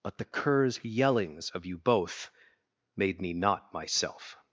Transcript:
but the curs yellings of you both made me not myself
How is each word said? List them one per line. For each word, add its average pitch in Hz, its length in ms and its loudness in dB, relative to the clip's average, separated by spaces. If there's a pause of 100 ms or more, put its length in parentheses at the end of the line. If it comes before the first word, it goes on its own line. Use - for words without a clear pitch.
but - 140 -6
the 120 80 -6
curs 135 580 2
yellings 110 680 0
of 90 160 -8
you 90 120 -6
both 92 540 2 (680)
made 95 240 0
me 87 120 -2
not 92 400 0
myself - 640 -6 (160)